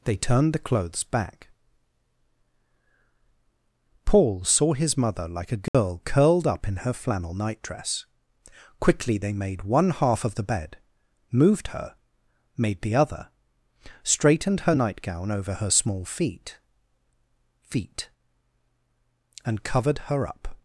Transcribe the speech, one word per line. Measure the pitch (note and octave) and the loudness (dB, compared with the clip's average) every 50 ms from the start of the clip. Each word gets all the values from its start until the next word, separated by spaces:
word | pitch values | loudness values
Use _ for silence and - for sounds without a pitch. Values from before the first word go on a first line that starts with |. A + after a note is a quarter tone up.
| _ | _
They | A#2+ G#2 | -2 -2
turned | F#2+ - - B2 B2+ D3 D#3+ D#3 | -2 2 4 4 4 4 2 0
the | D#3+ - | -2 -2
clothes | - B2+ G#2+ F2+ E2+ - - - | 0 0 0 0 -4 -6 -8 -6
back. | _ - A#2 G2 - - _ - - - _ _ _ _ _ _ _ _ _ _ _ _ _ _ _ _ _ _ _ _ _ _ _ _ _ _ _ _ _ _ _ _ _ _ _ _ _ _ _ _ _ _ _ _ _ _ _ _ _ _ | _ -2 -4 -4 -4 -10 _ -20 -20 -20 _ _ _ _ _ _ _ _ _ _ _ _ _ _ _ _ _ _ _ _ _ _ _ _ _ _ _ _ _ _ _ _ _ _ _ _ _ _ _ _ _ _ _ _ _ _ _ _ _ _
Paul | - - G#3 E3+ A#2 G2 F2+ F#2 | 6 6 6 6 6 0 -2 0
saw | - - - D3 D#3+ D#3 | 0 2 4 4 2 2
his | B2+ E3 D3+ - | 0 0 0 0
mother | C3+ B2 A2 G2 - E2+ | 0 0 0 0 -4 -8
like | E2 F2 F2 F2 - | -6 -8 -8 -6 -6
a | A#2+ G2 F#2+ | -6 -6 -2
girl | - - C3 G#2 F#2 F2 F2 _ | 2 2 2 2 2 -4 -8 _
curled | - - C#3+ C#3+ D#3 E3+ F3+ D#3+ | 0 4 6 6 6 4 4 2
up | D3 G#2+ - - | -2 -2 -2 -4
in | G#2 G2 | -4 -4
her | F#2 - B2+ A#2+ | -4 -4 -6 -6
flannel | - - C3 G#2+ F#2 F2 E2 F2 | -4 -2 -2 -2 -2 -2 -6 -6
nightdress. | F#2+ G#2 A2 A2 _ - - - - - - - - - _ _ _ _ _ _ _ _ - - - - - _ _ | -4 -4 -4 -6 _ -10 -12 -12 -10 -8 -8 -8 -8 -10 _ _ _ _ _ _ _ _ -20 -20 -20 -20 -20 _ _
Quickly | - - E3 - - B2 A2 | 2 2 2 2 0 -2 -2
they | G2 F#2+ G2+ G#2 | -2 -2 -4 -4
made | G2 G2 F#2+ F#2+ F2+ F#2 | -4 -4 -6 -6 -8 -4
one | G2 A#2 D3 F#3 F#3 | 0 2 2 4 2
half | D#3 - D3 B2+ A2+ - - | 2 2 2 2 2 2 -2
of | A#2 - | -4 -4
the | - G2+ | -4 -4
bed, | - A#2+ F#2 D#2 - - - _ _ _ _ _ _ _ _ _ _ | -4 -4 -4 -4 -10 -16 -20 _ _ _ _ _ _ _ _ _ _
moved | - A#2+ D3 G3 G#3+ - - - | 2 4 6 6 4 2 -4 -10
her, | - C#3 - - - _ _ _ _ _ _ _ _ _ _ _ _ | -10 -10 -12 -12 -16 _ _ _ _ _ _ _ _ _ _ _ _
made | - A#2 G#2+ G2+ - | -4 -2 -2 -2 -4
the | - G#2+ G#2+ | -4 0 2
other, | C3 D3+ - - - - _ _ _ _ _ _ _ _ _ _ _ _ - - - _ | 2 2 2 -2 -14 -14 _ _ _ _ _ _ _ _ _ _ _ _ -20 -20 -10 _
straightened | - - - - D3 D#3 D#3 - G3 G3+ E3+ | -2 0 4 6 4 4 4 2 -2 -2 0
her | - F3+ | 2 2
nightgown | D#3+ C3+ B2 G#2+ F#2 - - - F2 E2 F2+ G#2 | 2 2 2 0 -2 -6 -8 -8 -6 -6 -4 -4
over | G#2 G2+ F#2+ G2 F#2 | -4 -4 -4 -4 -4
her | - A2 G2 | -4 -2 0
small | - - - A2+ G2 F#2 F2+ | 0 2 2 0 -4 -4 -8
feet | - - - F3 A#2+ F2 - _ - - _ _ _ _ _ _ _ _ _ _ _ _ _ _ _ _ _ _ _ _ _ | -10 -4 -4 -4 -4 -4 -8 _ -20 -20 _ _ _ _ _ _ _ _ _ _ _ _ _ _ _ _ _ _ _ _ _
feet, | _ _ - B2 - - _ - - - _ _ _ _ _ _ _ _ _ _ _ _ _ _ _ _ _ _ _ _ _ _ _ _ _ - _ | _ _ -6 -6 -6 -6 _ -14 -14 -14 _ _ _ _ _ _ _ _ _ _ _ _ _ _ _ _ _ _ _ _ _ _ _ _ _ -8 _
and | B2 A2 G#2+ _ | -4 -4 -4 _
covered | - - A2+ A2+ C#3+ - - - - | 0 0 0 2 0 -2 -2 -4 -4
her | C#3+ C#3 A#2 | -2 -2 -2
up. | - - _ - - - - | -4 -6 _ -10 -10 -10 -8